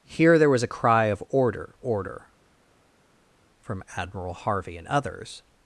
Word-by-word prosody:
(Here 165 0 +5
there 155 -2 +6
was 125 -3 +3
a - - -1
cry 115 -2 +3
of 105 -2 -2
order, 130 -6 -1
order, - - -6 1.3
from 95 - -11
Admiral 90 -1 -8
Harvey 95 -5 -5
and 85 - -18
others.) 145 0 -5
110 Hz, 140 wpm, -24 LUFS, 95-135 Hz, 1.3 s, there